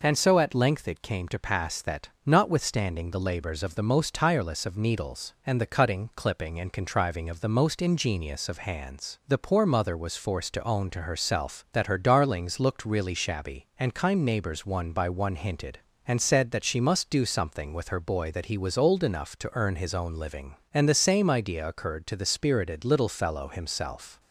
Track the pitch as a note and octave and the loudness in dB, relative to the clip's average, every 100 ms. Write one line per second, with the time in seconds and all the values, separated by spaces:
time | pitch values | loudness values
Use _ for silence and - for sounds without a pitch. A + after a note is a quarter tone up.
0 | D3+ D3 F#3+ F#3 D3+ B2+ B2+ D3+ - E2 | 4 4 6 6 6 4 4 2 -2 -8
1 | - F#2+ F2+ G#2+ - G2 D#2+ - - D2+ | -4 -4 -2 -6 0 0 0 -4 -6 -6
2 | - _ - E3 G#3 D#3+ - A#2+ G2 E2 | -10 _ 4 6 6 0 0 0 -2 -2
3 | E2+ F#2+ F#2 F2 E2 D#2 F#2 - G#2+ C#3 | -4 -2 -2 -2 -4 -4 -4 -2 2 2
4 | D3+ - D#3 D#3+ E2+ D2+ - F#2+ A2+ A2+ | 0 0 2 2 -2 -4 -6 -2 0 0
5 | C#2+ B1 - _ - B2+ A2+ - B2 F#2+ | -4 -10 -14 _ -2 0 0 2 2 2
6 | A2 - A2 F2 D#2+ E2+ F2+ - F#2 - | -6 -2 -2 -2 -4 -4 -6 -4 -2 0
7 | F2 E2+ E2 E2 G#2+ A#2 D#3 - F3 E3+ | 0 -2 -6 -4 0 2 2 2 0 2
8 | C3+ F#2+ D#2 C#2+ - - - E2 C2+ C2+ | 0 0 -4 -6 -8 -6 -6 -8 -8 -12
9 | - - - C#3 - G3+ G#3 A#2+ G2+ E2 | -14 -14 -2 -2 2 2 4 4 2 -2
10 | E2 - - F#2 - - A2+ G#2+ F#2+ F2 | -4 -4 -2 -2 -2 -6 -2 0 -2 -4
11 | D#2+ E2 - F2 C2+ - _ A#2+ G#2 F#2+ | -6 -4 0 -2 -2 -10 _ -2 0 2
12 | B2 C3 C#3 F#2 F2 - C3 - A2 G#2+ | 6 6 6 0 -4 0 0 0 -2 0
13 | F#2 E2+ - D#2 D2+ C#2 _ - B2+ - | 0 -2 -2 -4 -6 -12 _ -4 -4 0
14 | F3+ G3 C3 A2 F2 D#2 G2+ F#2 E2 E2+ | 2 2 2 2 -2 -6 -2 -2 0 0
15 | F2+ F2+ G2 E2+ G#2 E2 C#2 - _ _ | 0 0 -2 -2 -4 -6 -8 -12 _ _
16 | - A#2+ - C#3 A#2+ A2+ - B2 B2+ F#3 | -2 0 4 4 4 -2 -2 2 2 2
17 | - C#3+ A#2+ - D#2+ - D2 E2 - F2+ | 2 0 2 0 -2 -4 -8 -8 -4 -4
18 | E2 F#2 D#2+ F2 - G#2 F#2+ B2 D3+ F#3+ | -2 -2 -2 -4 -4 -2 0 4 4 4
19 | D#3+ E2 C#2 - - B2+ G2+ E2+ F2+ F2+ | 0 -2 -6 -8 -6 0 0 0 -4 -2
20 | F2 D#2+ D#2 C#2+ C2+ C#2 _ D3 D3 C#3+ | -4 -6 -6 -8 -12 -18 _ 2 4 4
21 | - G3 F#3+ B2+ G#2 E2 D#2 - F2+ D#2 | 4 4 4 2 0 -4 -4 -4 -6 -6
22 | - F#2+ F#2+ - D3 B2 E2+ D#2 A#2+ D3 | -8 -4 -2 0 2 2 0 -4 0 2
23 | A2 - F2 D2+ C#2 - E2 - C#2+ C2+ | 2 0 -2 -2 -6 -8 -6 -6 -6 -8
24 | - - _ | -16 -20 _